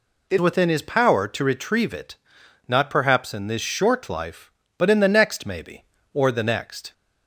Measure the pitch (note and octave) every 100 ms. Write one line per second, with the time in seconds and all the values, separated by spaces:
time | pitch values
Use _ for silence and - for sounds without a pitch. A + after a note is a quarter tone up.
0 | _ _ _ F#3 F3 F#3 F3 D#3 - A3
1 | A#3+ A#2+ G#2 - C3+ B2+ - A3 G3+ E2+
2 | - - _ _ - _ - B2 C#3+ D#3
3 | C3 C3 - G#2+ G2+ A2+ - - F3+ B3
4 | - D#2+ E2 - - _ _ _ F#3 G#3+
5 | G3 G#3+ G#3+ - - F2 - - _ _
6 | _ D3 C3+ A#2+ A2 A2 - - - _
7 | _ _